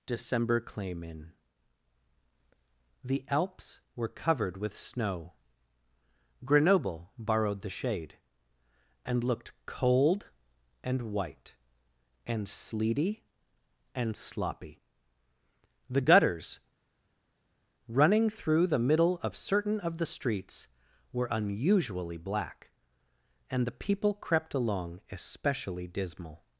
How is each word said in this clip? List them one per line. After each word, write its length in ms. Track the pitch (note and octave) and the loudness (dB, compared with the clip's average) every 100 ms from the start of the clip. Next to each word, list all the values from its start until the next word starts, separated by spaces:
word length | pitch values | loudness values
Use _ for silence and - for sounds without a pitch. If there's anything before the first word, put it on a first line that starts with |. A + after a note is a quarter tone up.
| - | -4
December 520 | A#2 - B2 A#2 A#2+ | -4 0 0 2 0
claim 440 | A#2 - F#2+ F2 | 0 -6 -6 -6
in. 240 | E2 D#2+ D#2+ - _ _ _ _ _ _ _ _ _ _ _ _ _ _ _ _ | -8 -10 -14 -20 _ _ _ _ _ _ _ _ _ _ _ _ _ _ _ _
The 200 | B2 C3 - | -4 -4 0
Alps 520 | C#3+ F#3+ - - - _ | 0 0 -6 -14 -14 _
were 120 | - A#2 | -6 -6
covered 500 | - - D3 G2 F#2 | -2 -2 0 0 -2
with 180 | G#2 | -6
snow; 580 | - - - G#2+ F2+ E2 _ _ _ _ _ _ _ _ _ _ _ | -4 -6 -2 -2 -2 -8 _ _ _ _ _ _ _ _ _ _ _
Grenoble 680 | B2 D3 D#3+ G3 G#2 E2 E2+ - | 4 6 6 4 2 -6 -12 -8
borrowed 420 | A2 A2 G#2+ G2+ | 0 2 2 -2
the 80 | G2 | -6
shade, 460 | - B2+ G2 D#2 - _ _ _ _ _ _ _ _ | -4 -2 -2 -6 -16 _ _ _ _ _ _ _ _
and 180 | - B2 | -2 0
looked 280 | B2 A#2+ - _ - | 0 -2 -4 _ -14
cold, 640 | - B2+ B2+ C#3+ G3+ - _ _ _ _ _ | 0 4 6 4 2 -4 _ _ _ _ _
and 200 | B2+ B2+ | -4 -2
white, 500 | A#2 G2+ E2+ - - _ _ _ _ _ _ _ | 0 -2 -2 -6 -20 _ _ _ _ _ _ _
and 240 | - A2+ G2+ | -4 -2 -2
sleety, 760 | - - A2 A2 A2+ F3+ G#3+ _ _ _ _ _ _ _ | -4 -4 0 0 2 0 -4 _ _ _ _ _ _ _
and 240 | B2+ A#2 G#2+ | -4 -2 -2
sloppy; 640 | - - F2+ - D#2 D#2 _ _ _ _ _ _ _ _ _ _ _ | -6 -2 -2 -4 -12 -16 _ _ _ _ _ _ _ _ _ _ _
the 140 | B2+ | 0
gutters, 600 | C#3 F#3 C3+ E2+ - - _ _ _ _ _ _ _ _ _ _ _ _ - | 6 6 6 -2 -8 -12 _ _ _ _ _ _ _ _ _ _ _ _ -4
running 400 | A#2 D#3 G#3+ A3+ | 2 4 4 2
through 400 | - - D#3 F3 | -2 2 4 4
the 100 | C#3 | 2
middle 400 | A#2+ D#3 E3+ F#3 | 4 4 4 2
of 100 | A2 | -4
certain 460 | - - G3+ G#3 G#3+ | -4 -2 0 0 -2
of 160 | F3 E3 | -4 -4
the 100 | |
streets, 640 | E3 - B2 G2+ - - - _ _ _ _ | -4 -2 -2 -2 -4 -14 -14 _ _ _ _
were 160 | B2 B2 | -4 -2
unusually 880 | A2 G#2 G2+ D3 G#3 B2 F#2 E2+ E2+ | 0 -2 0 4 4 2 -4 -4 -6
black, 520 | F2+ G#2 F2+ - - _ _ _ _ _ _ _ _ | -2 -2 -2 -10 -20 _ _ _ _ _ _ _ _
and 160 | B2+ | -2
the 140 | A#2+ - | -2 -4
people 340 | - G3+ G#3 | -2 2 2
crept 400 | G3+ - D#3+ D#3+ | 0 0 0 0
along 480 | C#3 A#2 G2 F2 F2 _ | 0 0 0 -4 -10 _
especially 800 | F2+ - - C#3+ C3+ - F2+ F2 | -10 -8 -4 -2 -2 -4 -6 -6
dismal. 580 | G2 F#2 - E2 D2+ _ | -4 -4 -6 -12 -12 _